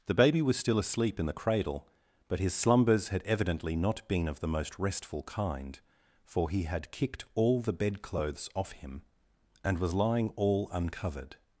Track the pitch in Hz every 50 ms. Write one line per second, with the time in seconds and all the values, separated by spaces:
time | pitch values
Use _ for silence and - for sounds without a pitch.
0 | _ - 92 87 123 147 156 165 156 127 123 - - - 113 107 92 - - 117
1 | 113 110 101 - 85 78 76 - - 113 110 107 90 73 71 71 - - _ _
2 | _ _ _ _ _ _ 92 82 92 92 - - - 117 120 123 123 113 110 107
3 | 92 - 95 92 - - 110 104 104 90 85 78 - 82 82 82 85 104 110 -
4 | - - 98 90 82 78 76 - - 80 80 78 73 - - - 92 98 92 -
5 | - - - 76 - - - 107 104 90 71 67 67 67 67 - _ _ _ _
6 | _ _ _ _ _ - - 90 85 80 90 98 87 76 87 82 80 - - -
7 | 139 127 - - - _ _ 113 110 120 127 123 113 110 92 - 104 104 101 101
8 | - - - 82 76 76 73 - - - - 95 95 - - - - 69 67 69
9 | - _ _ _ _ _ _ _ _ _ _ _ - - 80 82 92 85 87 98
10 | 104 113 117 120 113 - - - 101 101 101 98 101 - - 90 87 85 - -
11 | - 90 71 67 67 69 - _ _ _ _ _